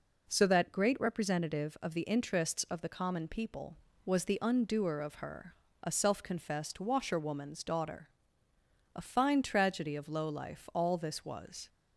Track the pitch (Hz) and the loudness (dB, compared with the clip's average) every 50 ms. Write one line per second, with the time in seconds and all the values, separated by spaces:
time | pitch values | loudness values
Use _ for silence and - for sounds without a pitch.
0 | _ _ _ _ _ - - - 208 185 190 175 175 - - 190 196 240 269 - | _ _ _ _ _ -4 4 4 6 6 6 6 4 2 0 2 2 2 4 2
1 | - 226 - - 214 196 190 175 170 156 156 147 147 151 - - - 165 156 170 | 0 0 0 0 0 2 2 0 0 0 -2 -2 -2 -4 -6 -6 -6 -2 -2 -2
2 | - - 208 247 240 - - 175 160 - - - - - 175 165 - 165 - - | 0 2 0 0 0 2 2 2 2 2 -2 -4 -4 -4 -4 -4 -4 -8 -6 -4
3 | 185 180 180 170 160 156 - 226 220 - - 139 143 147 160 - - _ _ _ | -4 -2 -2 -2 -4 -4 -4 -6 -6 -6 -8 -10 -10 -10 -12 -18 -20 _ _ _
4 | _ 196 185 180 - - 202 - - 226 247 254 233 190 220 220 202 170 151 147 | _ 2 2 2 4 2 0 2 2 2 4 4 4 2 2 2 2 2 0 0
5 | 147 151 - - - 143 147 - - 175 - _ _ _ _ _ - 170 - - | -4 -6 -6 -8 -8 -8 -8 -10 -12 -16 -20 _ _ _ _ _ -6 -2 0 4
6 | - 202 202 - - - 185 165 - - 151 147 151 - - - 185 220 262 269 | 4 4 4 2 -2 -6 -6 -6 -2 -2 -4 -2 -2 -6 -8 -6 -2 0 0 0
7 | - - - 165 151 151 147 143 143 143 151 - - - 165 165 156 151 - - | 2 0 0 0 0 -2 -4 -4 -6 -8 -10 -8 -4 -2 0 0 0 -2 -6 -10
8 | 156 _ _ _ _ _ _ _ _ _ _ _ _ _ _ _ _ _ _ - | -14 _ _ _ _ _ _ _ _ _ _ _ _ _ _ _ _ _ _ -12
9 | - - - 247 262 285 285 277 262 - - 208 190 190 185 - 160 151 147 147 | -12 -2 2 2 4 4 4 2 2 2 4 4 4 4 2 -2 -4 -4 -4 -6
10 | 143 - 151 156 156 156 147 143 131 - - - - - - 175 170 175 180 170 | -6 -4 -2 -2 -2 -2 -4 -4 -6 -8 -10 -12 -16 -4 -2 0 2 2 2 0
11 | 165 156 156 - - 151 131 85 - - - - - - _ _ _ _ _ | -2 -4 -6 -6 -8 -8 -10 -10 -10 -12 -12 -14 -14 -14 _ _ _ _ _